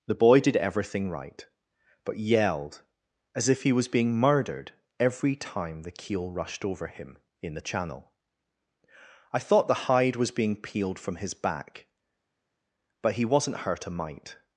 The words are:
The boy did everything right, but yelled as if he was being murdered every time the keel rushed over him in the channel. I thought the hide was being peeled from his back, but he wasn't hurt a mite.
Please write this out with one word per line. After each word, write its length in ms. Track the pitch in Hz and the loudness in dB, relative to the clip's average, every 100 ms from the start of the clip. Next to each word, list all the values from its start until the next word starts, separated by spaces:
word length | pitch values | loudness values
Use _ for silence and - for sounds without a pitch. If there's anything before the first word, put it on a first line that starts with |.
| - | -4
The 80 | |
boy 240 | 104 117 135 | 4 8 8
did 160 | 135 | 6
everything 540 | 110 95 104 98 101 98 | 2 0 -2 -4 -4 -4
right, 360 | 78 67 - - _ _ _ _ _ | -6 -10 -16 -20 _ _ _ _ _
but 120 | - - | -8 -6
yelled 640 | 107 113 104 76 73 - _ _ _ _ _ | 2 4 4 0 -6 -14 _ _ _ _ _
as 120 | 131 113 | -2 2
if 160 | 131 | 2
he 80 | 143 | 4
was 160 | 123 123 | 2 2
being 300 | 123 117 113 | 0 2 4
murdered 540 | 131 147 120 67 69 _ _ _ | 4 4 0 -8 -12 _ _ _
every 360 | 127 117 143 | 0 2 -2
time 480 | 135 - 101 82 80 | -2 -6 -6 -6 -8
the 80 | 82 | -12
keel 400 | - - 98 90 | -14 -6 -6 -4
rushed 340 | 87 80 - | -6 -8 -6
over 220 | 101 90 78 | -6 -6 -8
him 300 | - 69 67 _ _ | -10 -16 -16 _ _
in 120 | 85 | -10
the 80 | 76 | -8
channel. 500 | - 101 85 64 - _ _ _ _ _ _ _ _ - - - _ | -6 -6 -6 -10 -16 _ _ _ _ _ _ _ _ -20 -20 -20 _
I 80 | 127 | -6
thought 280 | - 202 - | 4 4 4
the 180 | 123 | 0
hide 320 | - 127 127 120 | 4 4 4 0
was 140 | 117 | -2
being 260 | - 107 101 | 0 0 -2
peeled 420 | - 107 95 92 | -6 -4 -4 -4
from 160 | - | -8
his 180 | 85 98 | -8 -10
back, 520 | - 95 78 - - _ _ _ _ _ _ _ _ _ _ _ _ | -6 -4 -4 -10 -20 _ _ _ _ _ _ _ _ _ _ _ _
but 140 | 113 | -2
he 100 | 104 | 0
wasn't 320 | 113 143 139 - | 2 2 2 -4
hurt 300 | - 87 - | -4 -4 -6
a 20 | |
mite. 480 | 87 78 71 - - _ | -6 -6 -10 -18 -20 _